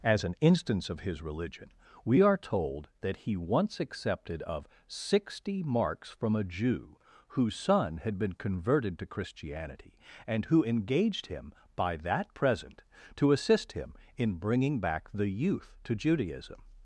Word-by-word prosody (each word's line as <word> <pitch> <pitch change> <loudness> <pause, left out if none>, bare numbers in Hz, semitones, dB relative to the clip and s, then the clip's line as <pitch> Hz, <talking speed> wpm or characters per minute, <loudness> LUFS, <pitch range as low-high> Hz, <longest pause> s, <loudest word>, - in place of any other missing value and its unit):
As 110 -3 +4
an 90 - -3
instance 160 - +5
of - - -6
his - - -5
religion, 80 +1 -8 0.3
we 125 +10 +7
are 200 0 +8
told 75 - -3
that 95 - -3
he 110 -4 -3
once 190 - +1
accepted - - -4
of - - -6 0.2
sixty 200 -1 -1
marks 120 -8 -1
from 110 -2 0
a 105 - 0
Jew, 105 +6 -2 0.3
whose 120 -5 +1
son 190 - +2
had 105 +3 -4
been 100 -2 -1
converted 100 - 0
to - - -7
Christianity, 75 -2 -10 0.3
and 110 -1 -1
who 160 0 +6
engaged 130 - +1
him - - -11 0.2
by 90 -1 0
that 85 +3 -2
present - - 0 0.3
to 145 0 +5
assist 210 - +4
him - - -8 0.2
in 115 -4 +1
bringing 125 - +1
back 85 -4 -2
the 105 -1 0
youth 135 - -2
to 120 - -2
Judaism. 155 +10 -1
110 Hz, 155 wpm, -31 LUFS, -, 0.3 s, are